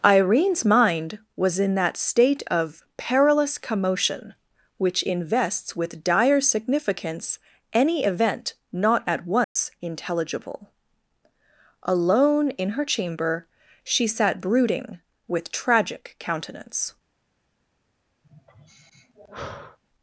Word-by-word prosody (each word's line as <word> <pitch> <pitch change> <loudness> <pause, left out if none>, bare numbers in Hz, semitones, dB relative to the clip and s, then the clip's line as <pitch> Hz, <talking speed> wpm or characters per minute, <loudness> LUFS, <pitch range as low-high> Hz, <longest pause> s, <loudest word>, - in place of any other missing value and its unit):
Irene's 220 - +5
mind 210 -4 +3 0.2
was 185 0 0
in 195 -1 +1
that 180 -3 +1
state 265 +4 +3
of 165 -1 -2 0.2
perilous 290 +3 +3
commotion 190 -4 -2 0.4
which 185 -1 +1
invests 185 +2 -2
with 170 -2 -6
dire 240 +11 +4
significance 215 - -1 0.3
any 275 +6 +2
event 205 +2 -1 0.2
not 215 +6 +2
at 170 0 -2
once 230 +6 0
intelligible. 170 +3 -6 1.1
Alone 260 +12 +3
in 185 -4 -4
her 295 +7 -3
chamber, 165 - -2 0.4
she 235 -3 +2
sat 215 -2 +1
brooding 235 -1 0 0.3
with 170 -1 -4
tragic 230 -4 0
countenance. - - -5
200 Hz, 90 wpm, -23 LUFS, 175-250 Hz, 1.1 s, Irene's